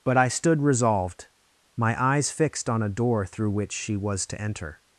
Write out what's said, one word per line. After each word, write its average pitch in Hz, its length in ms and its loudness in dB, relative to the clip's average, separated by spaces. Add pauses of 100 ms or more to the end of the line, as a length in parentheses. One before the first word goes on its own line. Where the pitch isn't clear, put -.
But 127 140 2
I 127 100 6
stood 160 340 2
resolved; 113 640 2 (500)
my 117 240 0
eyes 135 300 2
fixed - 380 -2
on 113 120 0
a 107 80 -2
door 113 360 0
through 107 260 -2
which 101 200 -2
she - 240 -4
was 101 320 -2
to - 140 -10
enter. 104 420 -8 (160)